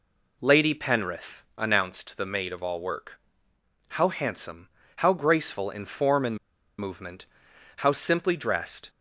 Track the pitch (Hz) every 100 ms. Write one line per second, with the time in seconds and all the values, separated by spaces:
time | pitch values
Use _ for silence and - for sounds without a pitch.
0 | _ _ _ _ 127 147 151 147 - 120
1 | 90 85 - - _ - 110 104 92 -
2 | - - 95 101 92 87 90 87 90 85
3 | - - _ _ _ _ _ _ _ -
4 | 180 - 131 92 - 85 - _ _ -
5 | 170 180 147 165 - - 98 104 98 -
6 | 139 143 127 107 _ _ _ - 98 85
7 | 92 90 - _ _ - - - 139 143
8 | - 170 185 175 113 87 - - - _